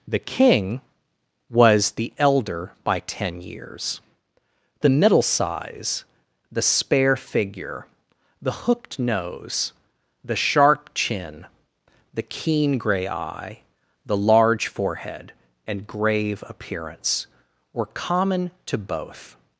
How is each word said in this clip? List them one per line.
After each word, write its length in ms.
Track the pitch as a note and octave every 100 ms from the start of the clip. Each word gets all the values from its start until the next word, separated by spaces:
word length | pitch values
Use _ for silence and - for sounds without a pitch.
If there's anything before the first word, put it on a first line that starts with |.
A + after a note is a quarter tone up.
| -
The 120 | G#2+
King 640 | - - C4 B2+ F#2+ A#2+ _ _ _ _ _ _ _
was 420 | A#2+ A#2 G#2+ G2+
the 220 | - A#2 -
elder 560 | C#3+ C#3 G#2 E2+ F2 -
by 160 | - F#2
ten 420 | - - G2 F2
years, 600 | F2+ F2 - - - - _ _ _ _ _ _ _ _
the 80 | C#3
middle 320 | C3+ G3 D#3+
size, 840 | - - E2+ E2 - - - - - _ _ _ _
the 120 | A#2
spare 540 | - - - C#3 C3+ C3
figure, 720 | - A#2+ G2+ F#2 C#2+ C#2+ - _ _ _ _ _
the 120 | B2+
hooked 460 | - - A#3 - -
nose, 760 | A#2+ G#2 F2 D#2 F2 - - _ _ _ _ _
the 120 | A2+ A2
sharp 540 | - D3+ C#3+ D3 -
chin, 520 | - - G#2 E2+ D2+ F2+ _ _ _ _ _ _
the 80 | A2
keen 560 | - - D#3+ D3+ D3 C3
gray 300 | G#2+ G2 F#2
eye, 540 | E2+ D#2+ E2+ F#2 A2 _ _ _ _ -
the 120 | G2+
large 500 | G2+ A2 A2+ A2+ -
forehead, 680 | - G2 E2+ - E2 - - _ _ -
and 200 | G2+ G2+
grave 560 | G#2+ G#2+ G#2+ G#2+ G2+ -
appearance, 800 | - - F2 D#2+ D#2 - - - _ _ _ _
were 140 | A#2+ G#2+
common 640 | - - F3+ F#3+ F#3 F3+ _ -
to 120 | A#2
both. 580 | G2+ D#2+ - - - - _